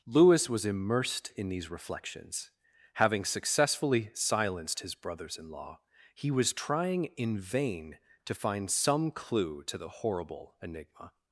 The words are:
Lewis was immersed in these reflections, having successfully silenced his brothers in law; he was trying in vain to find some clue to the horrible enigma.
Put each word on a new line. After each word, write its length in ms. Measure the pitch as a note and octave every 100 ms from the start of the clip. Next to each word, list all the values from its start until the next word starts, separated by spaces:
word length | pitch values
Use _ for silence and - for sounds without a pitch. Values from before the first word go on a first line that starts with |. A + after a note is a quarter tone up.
Lewis 440 | - B2+ F3+ E3 -
was 160 | A2+
immersed 640 | G#2 G2 G2 A#2+ B2+ - -
in 140 | - F#2+
these 220 | F#2 E2+
reflections, 800 | E2+ - E2+ - - - - - _ _ _ -
having 300 | - A2 G#2
successfully 880 | F#2+ G#2+ - - C#3+ - D3 A#2+ G#2+
silenced 680 | - - A2 G#2 F#2 D#2+ -
his 140 | F#2+
brothers 420 | - F2+ E2 D#2+ -
in 120 | D#2+
law; 300 | D2+ C#2+ - _ _ -
he 160 | - C#3
was 220 | C3 A#2
trying 540 | - - D3+ F3+ F#3 D#3+ -
in 220 | A#2 G#2+
vain 600 | F#2 B2+ C#3 F2 D#2 - _ _
to 100 | -
find 380 | A2 A2+ G2+ G2
some 420 | - - D3 D#3+
clue 520 | - - A2+ E2+ D2
to 140 | - F#2
the 120 | E2
horrible 680 | - A#2 F#2 D#2+ C#2+ C#2+ _
enigma. 520 | F2+ D#2+ D2+ - - _ _